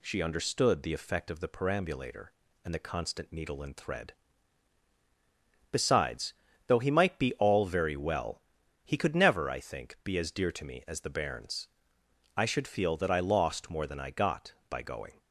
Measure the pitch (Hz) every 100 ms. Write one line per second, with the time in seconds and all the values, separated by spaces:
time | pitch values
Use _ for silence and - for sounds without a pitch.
0 | - 98 82 80 - - 127 80 82 80
1 | - 85 - 82 82 - 92 101 85 67
2 | 64 53 - _ _ _ 87 80 - 87
3 | 82 - 78 82 76 71 71 - - 62
4 | - _ _ _ _ _ _ _ _ _
5 | _ _ _ _ _ _ _ 127 - 120
6 | 67 60 - - _ _ - 123 135 151
7 | 180 - 127 - 104 104 95 87 78 71
8 | 76 76 57 - _ _ _ _ - 151
9 | 170 160 190 98 69 65 - 69 62 -
10 | - 90 82 - 90 - 71 62 - 80
11 | - 71 71 62 53 - - _ _ _
12 | _ _ _ - 113 - 131 - 87 80
13 | 92 90 90 104 80 - - 80 73 71
14 | 67 - 101 64 - _ _ 64 - 60
15 | 50 - _